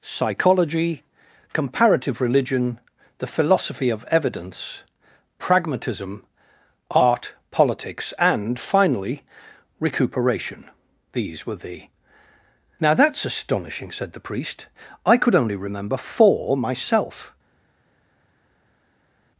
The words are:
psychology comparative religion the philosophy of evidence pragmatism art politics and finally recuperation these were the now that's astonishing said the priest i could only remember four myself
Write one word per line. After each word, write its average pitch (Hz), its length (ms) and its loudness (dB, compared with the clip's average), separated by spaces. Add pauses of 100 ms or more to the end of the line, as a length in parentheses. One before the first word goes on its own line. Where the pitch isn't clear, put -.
psychology 165 1000 0 (500)
comparative 147 640 2
religion 123 600 0 (400)
the 143 80 -4
philosophy 151 640 0
of 110 160 -2
evidence 101 760 -2 (560)
pragmatism 117 880 -2 (640)
art - 460 2 (160)
politics - 680 0
and 123 420 0
finally 139 640 2 (560)
recuperation 127 920 -2 (420)
these 90 340 -6
were 110 120 -6
the 90 320 -14 (880)
now 156 140 2
that's 262 320 2
astonishing 90 680 -6
said 90 220 -10
the - 100 -14
priest - 440 -10 (380)
i 226 120 6
could 240 180 2
only 110 220 2
remember 101 400 -6
four 135 580 4
myself - 760 -2 (2000)